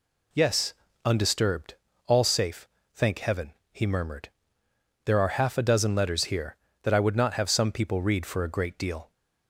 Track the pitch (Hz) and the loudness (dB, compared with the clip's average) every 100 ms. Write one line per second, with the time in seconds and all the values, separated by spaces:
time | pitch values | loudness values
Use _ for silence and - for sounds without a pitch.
0 | _ _ _ 143 151 - - - _ _ | _ _ _ 0 2 2 -4 -10 _ _
1 | 117 117 101 - 107 82 - - _ _ | 0 2 0 2 0 0 -8 -20 _ _
2 | - 120 120 - 90 - - _ _ - | 2 2 4 0 -2 -6 -20 _ _ -2
3 | 113 92 - 90 76 _ _ - 107 95 | -2 0 -4 -4 -6 _ _ -4 -2 -2
4 | 82 73 - _ _ _ _ _ _ _ | -4 -10 -16 _ _ _ _ _ _ _
5 | - 104 95 - 131 - 117 113 110 101 | 0 2 2 0 -2 0 2 2 2 0
6 | 95 85 - 92 76 - _ _ - 104 | 0 -2 -2 -4 -6 -14 _ _ 2 2
7 | 104 107 120 107 101 - 107 - 104 95 | 4 2 0 0 -2 0 0 -2 -2 0
8 | 95 98 87 92 85 98 87 - 92 80 | 0 0 -2 -4 -4 -2 -4 -4 -6 -6
9 | - _ _ _ | -12 _ _ _